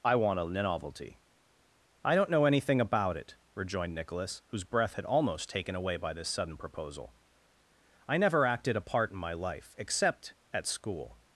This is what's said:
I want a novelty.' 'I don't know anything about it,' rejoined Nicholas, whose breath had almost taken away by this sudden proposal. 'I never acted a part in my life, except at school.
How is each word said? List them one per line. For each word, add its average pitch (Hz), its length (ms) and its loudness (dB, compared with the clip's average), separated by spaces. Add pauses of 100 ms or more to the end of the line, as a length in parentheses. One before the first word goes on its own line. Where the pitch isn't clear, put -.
I 123 120 6
want 104 240 4
a 85 80 0
novelty.' 85 720 -2 (840)
'I 151 120 4
don't 190 160 4
know 151 140 6
anything 139 360 4
about 101 360 2
it,' - 180 -12 (180)
rejoined 92 400 -4
Nicholas, 85 540 -6
whose 101 160 -6
breath 113 320 0
had 123 100 -6
almost 127 420 0
taken 92 280 -4
away 92 200 -2
by 82 160 -4
this 82 160 -8
sudden 80 300 -4
proposal. 73 560 -10 (960)
'I 143 100 0
never 170 260 4
acted 120 320 2
a 104 60 0
part 113 300 0
in 101 60 -10
my 85 160 -4
life, 85 440 -6
except - 560 -2 (180)
at - 140 -4
school. 80 540 -6 (160)